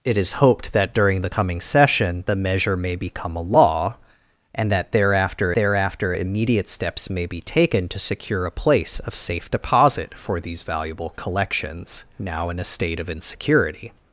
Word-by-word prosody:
It 120 -4 -1
is 95 0 +5
hoped 130 -4 +2
that 100 -4 0
during 100 -4 +2
the 95 - -4
coming 90 -3 -3
session 95 -11 +4
the 105 - -1
measure 95 0 -1
may 90 0 -4
become 90 -2 -9
a 85 - -7
law, 85 - +2 0.6
and 110 -2 -3
that 95 -3 -2
thereafter 95 -2 +1
thereafter 100 -2 -1
immediate 105 +4 -2
steps - - +1
may 90 -3 -5
be 85 -1 -11
taken 160 - 0
to 100 - -8
secure 100 -1 0
a 85 - -5
place - - +2
of - - -11
safe - - +2
deposit - - +2
for 85 - -6
these 85 0 -6
valuable 80 0 -7
collections, 85 +4 -3
now 85 -2 -6
in 85 - -8
a 90 - -6
state 85 -1 +4
of 85 - -9
insecurity. 80 -1 -1
95 Hz, 170 wpm, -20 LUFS, 85-100 Hz, 0.6 s, is